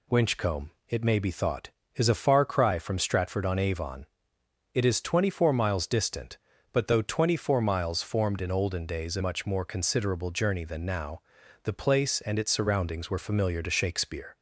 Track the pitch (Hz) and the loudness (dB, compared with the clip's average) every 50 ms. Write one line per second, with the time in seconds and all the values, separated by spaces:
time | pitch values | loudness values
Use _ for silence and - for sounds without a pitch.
0 | _ _ 123 120 113 104 - - - 90 78 73 71 76 _ _ _ _ 120 113 | _ _ 2 4 4 2 0 0 0 0 0 -2 -6 -10 _ _ _ _ -4 0
1 | 113 117 110 104 95 95 - - 101 82 71 64 - - _ _ _ _ _ - | 2 2 2 2 2 -2 -2 0 -2 -2 -2 -4 -10 -18 _ _ _ _ _ 0
2 | 117 113 110 - - 143 135 139 143 - - - 127 107 92 85 - - 98 92 | 2 2 2 4 4 4 6 6 4 4 2 2 4 4 2 -2 -2 -4 -4 -2
3 | - - - 101 90 - - 104 92 92 92 95 98 98 95 87 82 67 65 69 | 0 2 2 2 2 0 -2 -2 -2 0 0 2 0 0 0 -2 -4 -8 -8 -12
4 | 69 _ _ _ _ _ _ _ _ _ _ _ _ _ _ 127 120 123 110 - | -16 _ _ _ _ _ _ _ _ _ _ _ _ _ _ 2 2 2 0 0
5 | - - - 175 190 196 - - 175 156 135 120 110 104 101 95 87 - 123 113 | -2 0 2 2 2 2 2 2 2 4 4 4 2 2 2 0 0 0 0 0
6 | - - - 76 60 - - _ _ _ _ _ _ _ - 123 110 - 120 113 | 0 -2 -6 -8 -12 -12 -18 _ _ _ _ _ _ _ -2 -2 2 4 2 2
7 | 104 - - - 160 170 170 147 - - 139 123 110 107 98 90 87 85 85 - | 2 0 0 0 2 2 0 -2 0 0 2 2 2 2 2 0 0 -2 -4 -6
8 | - - - 113 107 104 101 90 92 87 92 95 98 101 92 87 82 82 85 82 | -6 -2 -2 0 0 0 0 -2 -2 -2 0 0 0 0 -2 -4 -4 -4 -4 -4
9 | 80 85 90 98 92 92 87 - - 104 98 95 90 - - 95 90 - - 123 | -4 -4 -4 -2 -2 -2 -4 -4 -4 -2 -2 -2 -4 -4 -6 -4 -4 -2 -2 0
10 | 104 101 95 85 90 90 87 - 110 104 98 90 82 78 80 80 85 92 92 85 | 0 -2 -2 -2 -4 -6 -2 0 0 0 0 -2 -4 -6 -6 -6 -4 -4 -4 -4
11 | 76 73 78 - _ _ _ - - - - _ _ - 101 - - 139 139 139 | -6 -8 -10 -14 _ _ _ -20 -20 -20 -20 _ _ -6 -6 -2 2 2 4 4
12 | 139 135 - - - 107 107 107 107 - - - 107 107 101 98 90 82 82 80 | 2 0 -4 -4 -2 -2 -2 0 0 0 -2 0 2 2 2 2 0 0 -4 -6
13 | 80 - 95 90 - - 104 104 98 92 85 85 82 85 - - - 87 - - | -4 -4 -4 -4 -2 -2 0 2 2 2 0 -2 -2 -2 -2 0 0 0 -2 -4
14 | - _ 80 69 69 - - _ | -6 _ -6 -10 -10 -14 -18 _